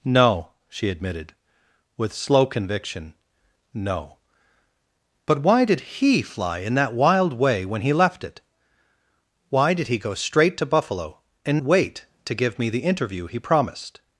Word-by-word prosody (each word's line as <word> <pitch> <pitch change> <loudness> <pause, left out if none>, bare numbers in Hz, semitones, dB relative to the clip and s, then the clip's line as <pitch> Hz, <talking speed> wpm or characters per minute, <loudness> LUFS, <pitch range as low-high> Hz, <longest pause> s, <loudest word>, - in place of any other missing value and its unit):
"No," 120 -9 +4
she 105 - -4
admitted 90 -3 -8 0.6
with 110 -2 -4
slow 135 +1 +3
conviction, 100 -8 -6 0.6
"no. 95 -8 -6 1.1
But 155 -2 +2
why 225 +8 +6
did 200 -8 +2
he 275 -2 +2
fly 85 -1 -6
in 105 +6 -4
that 135 -2 +1
wild 170 +7 +4
way 120 -6 +1
when 110 +3 -5
he 140 +3 +1
left 180 +3 +2
it? - - -13 1.1
Why 140 +7 +3
did 165 -6 -4
he 120 -2 0
go 100 0 -6
straight 155 - +2
to 155 - -1
Buffalo 155 +1 -2 0.3
and 145 +1 +1
wait 180 +7 +1 0.2
to 120 - -4
give 120 -2 -2
me 115 -2 -1
the 120 +6 -4
interview 115 - -2
he 120 - -8
promised?" - - -1
125 Hz, 150 wpm, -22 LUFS, 100-155 Hz, 1.1 s, why